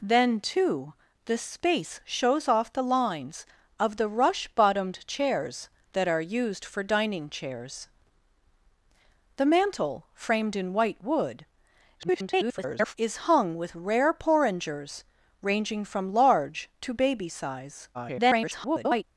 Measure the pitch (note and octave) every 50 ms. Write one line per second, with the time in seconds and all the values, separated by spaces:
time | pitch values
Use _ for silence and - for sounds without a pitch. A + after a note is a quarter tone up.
0 | G#3 G3 A3+ A#3+ B3 B3 A#3 G#3+ - - - F#4 F#4 E4 F#3 C#3 C3 D3+ - _
1 | _ _ _ _ _ - A3+ A#3 - - - - - F4 F4 A3+ D#3+ - - -
2 | _ - - - - A#3+ C4+ D#4 - - A#3 A3 A#3 - - C4+ B3+ B3+ B3+ C4
3 | B3 G#3+ F3 D3+ C3 C3 D#3+ - - _ _ _ _ _ _ - G#3 A3 G#3+ -
4 | A3 G#3 G#3 A3+ B3+ E4 G4 - - - _ - G#3+ G3 G3 G3+ F#3+ F#3 F3+ -
5 | - - - - C#4 C4 A3+ D#3 - B2 B2 - - - _ _ _ _ - F#3+
6 | F#3 F3+ E3 D#3+ E3 E3+ G#3+ A#3+ B3 A3 F#3+ - - - - G3+ G3 G3 A3 G#3
7 | A3 G#3+ G3+ E3+ D3 D3 - - E3+ C3+ B2+ A#2 A#2+ C3+ - - - _ _ _
8 | _ _ _ _ _ _ _ _ _ _ _ _ _ _ _ _ _ _ _ _
9 | _ _ _ _ _ _ _ - C4+ D4 E4 F4+ G4 G#4 - - E3+ D3 B2+ -
10 | - _ _ - - - A3+ A3 A3 G#3+ G3+ G3+ F#3 F#3 F#3 G#3 A#3 G#3+ E3 _
11 | E3+ A3+ D#4+ C#4+ F3+ C3 A2 - - _ _ _ _ _ _ _ _ _ _ _
12 | - - F#4 - F#3+ F#3 - F#4+ G#3 A#3 - - F#3+ D#3 - - A3 - - -
13 | A3+ A3 - - - - E4 C#4+ G#3 E3+ E3 E3 E3+ E3+ - E3+ F3 G3 A3 A#3+
14 | C4+ D#4 E4 _ - D#4+ D#4 D4+ C#4+ A3+ F#3 F3 - D#3+ D3 D3 C#3+ C#3+ - -
15 | - _ _ _ _ _ _ _ - G3+ G3 G#3+ G#3+ - A3+ G#3 G#3 - - G3+
16 | F#3+ F#3+ F#3+ A3+ C4 C4+ A3+ E3 C#3+ C#3+ D#3+ - - _ _ _ - - A#3+ A3+
17 | C4 C4+ C4+ G#3+ F#3 E3 - - E3 C#3 C3+ B2+ C3 C#3+ - - - - _ B2
18 | A#2+ A#2 C#3 G3+ A#3 B3 B3 A3+ A3+ A3+ - - - A#3 D#4+ C4+ A3 C4+ B3 A3+
19 | F#3 _ _